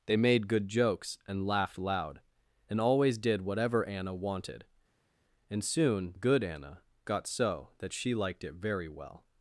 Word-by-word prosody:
They 110 Hz, -, +4 dB
made 120 Hz, -2 st, +5 dB
good 110 Hz, -2 st, +1 dB
jokes 115 Hz, +3 st, +1 dB
and 95 Hz, -1 st, -4 dB
laughed 100 Hz, -2 st, +1 dB
loud 95 Hz, -6 st, -3 dB, 0.5 s
and 110 Hz, +1 st, 0 dB
always 130 Hz, +1 st, +5 dB
did 110 Hz, -3 st, +1 dB
whatever 110 Hz, +4 st, +1 dB
Anna 95 Hz, -2 st, -6 dB
wanted, 95 Hz, 0 st, -6 dB, 0.9 s
and 105 Hz, 0 st, -3 dB
soon 105 Hz, -, +2 dB
good 125 Hz, +9 st, +3 dB
Anna 75 Hz, -6 st, -8 dB, 0.2 s
got -, -, -2 dB
so -, -, -1 dB
that -, -, -8 dB
she 125 Hz, -1 st, -1 dB
liked 95 Hz, -5 st, -3 dB
it 75 Hz, -, -9 dB
very 95 Hz, -3 st, -3 dB
well. 75 Hz, -, -15 dB
100 Hz, 160 wpm, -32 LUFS, 95-115 Hz, 0.9 s, made